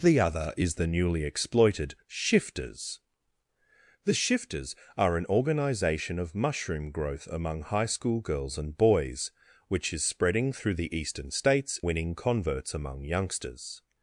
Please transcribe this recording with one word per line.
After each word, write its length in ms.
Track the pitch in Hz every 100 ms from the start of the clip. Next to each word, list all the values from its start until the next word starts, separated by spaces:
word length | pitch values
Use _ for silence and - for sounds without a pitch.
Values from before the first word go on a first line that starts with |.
"The 180 | 175 147
other 320 | 85 80 78 -
is 180 | 90
the 120 | - 85
newly 360 | 85 87 82
exploited 680 | 73 - - 117 110 - 71 - _
'shifters.' 920 | - - 214 - - 62 52 - - _ _ _ _ _ _ _ _ _ _
The 100 | -
'shifters' 600 | - - 247 - 73 64 - - -
are 180 | 95
an 120 | 85 87
organization 920 | 104 135 151 143 113 87 80 - 87
of 160 | 87
mushroom 560 | 95 135 - - 78 76
growth 380 | 76 73 71 -
among 340 | 82 82 80
high 240 | - 104
school 340 | 110 - 120 113
girls 380 | 107 71 67 80
and 180 | 78
boys 560 | 76 110 95 65 62 - _ _ _ _
which 260 | 92 -
is 100 | 80
spreading 500 | - - 87 107 135
through 200 | 131 110
the 200 | 82 85
eastern 340 | 82 73 - 69
States 500 | - 139 139 135 -
winning 320 | 87 82 82 82
converts 580 | 123 120 78 67 -
among 300 | 78 71 67
youngsters. 760 | 69 87 92 - 71 62 - - _ _